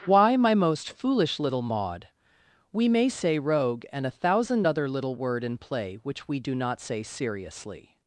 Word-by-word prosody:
'Why, 200 +6 +8
my 230 -4 +5
most 165 -7 +2
foolish 255 - +1
little 135 -4 -1
Maud, 105 -7 -4 0.6
we 230 +3 +2
may 235 +2 +4
say 170 -10 0
rogue, 140 -6 0
and 140 -1 -5
a 130 - -2
thousand 215 - +2
other 155 -3 +2
little 135 -1 -4
word 125 -1 -3
in 120 0 -4
play 95 -3 -6
which 140 0 -8
we 145 -2 -2
do 130 +1 -5
not 125 -1 -3
say 110 - -6
seriously.' 110 -4 -9
140 Hz, 180 wpm, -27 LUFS, 120-195 Hz, 0.6 s, Why